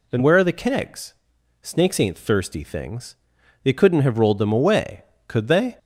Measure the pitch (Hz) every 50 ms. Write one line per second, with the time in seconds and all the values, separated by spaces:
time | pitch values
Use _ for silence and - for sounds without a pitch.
0 | _ _ - 120 127 147 170 190 185 175 170 - - 240 277 220 - - - -
1 | - - _ _ _ _ _ _ _ _ _ _ _ - - - 175 185 - -
2 | 131 95 80 - - - 110 98 107 - - 80 73 - - 80 65 69 104 120
3 | - - - _ _ _ _ _ _ _ _ _ _ 135 131 - 208 196 170 151
4 | 135 139 110 113 110 107 107 98 110 104 107 117 143 190 220 170 - - 104 -
5 | _ _ _ _ _ - - 123 107 117 160 190 247 247 - _ _